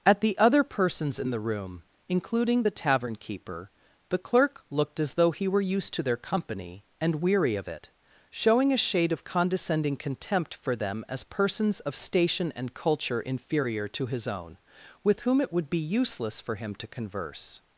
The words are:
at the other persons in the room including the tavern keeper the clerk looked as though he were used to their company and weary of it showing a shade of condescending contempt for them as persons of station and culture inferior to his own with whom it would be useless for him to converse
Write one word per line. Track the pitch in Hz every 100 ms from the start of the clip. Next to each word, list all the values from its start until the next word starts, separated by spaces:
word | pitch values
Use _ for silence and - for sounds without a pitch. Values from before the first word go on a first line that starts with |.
at | - 196
the | 220 -
other | 226 285
persons | 277 - 185 - 151 127
in | 127
the | 117
room | 110 104 95 90 _ _ -
including | 180 - 233 233 240
the | 208
tavern | - 156 135 117 110
keeper | - 98 - 85 98 _ _ _ _
the | 185
clerk | - 240 277 - _
looked | 143 147 -
as | 151
though | - 170
he | 151 190
were | 196
used | 190 196 -
to | -
their | 127 117
company | - 190 - 95 87 95 _ _
and | 165 156
weary | 175 202 143 101
of | 90
it | 78 - _ _ _ _
showing | - 220 233 277
a | 262
shade | - 180 170
of | 160
condescending | - 180 175 185 - 156 147 135
contempt | 147 135 - 185 156
for | - - 120
them | 101 104 -
as | 131
persons | - - 196 - 214 202
of | 143 -
station | - 185 175 - 170
and | 123 127
culture | - 165 151 - 120
inferior | - 131 _ 151 127 107 104
to | - 123
his | 123 110
own | 101 82 82 _ - - -
with | 202 202
whom | 247 269
it | 294
would | 170 147
be | 170
useless | 156 220 254 - 110 -
for | -
him | 104 113 101
to | -
converse | - 107 98 80 - - - _